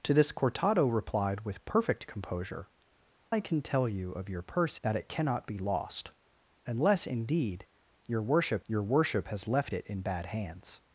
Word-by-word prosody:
To 145 - +4
this 150 0 +7
Cortado 140 - +3
replied 105 -3 0
with 100 -2 -7
perfect 225 +1 +1
composure, 90 -2 -7 0.6
"I 225 - +2
can 165 -7 -1
tell 130 -2 +1
you 95 -4 -4
of 95 +2 -8
your 90 -2 -5
purse 170 - +1
that 110 0 0
it - - -4
cannot 140 -7 -1
be 105 - -6
lost, 100 -1 -2 0.5
unless, 170 - +4
indeed, 115 - -1 0.4
your 115 -2 0
worship 130 - +2
your 110 -2 0
worship 110 - +2
has 100 0 -3
left 140 +4 +1
it - - -4
in 100 -2 -6
bad 90 -3 -3
hands." 90 -4 -7
110 Hz, 170 wpm, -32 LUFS, 100-145 Hz, 0.6 s, this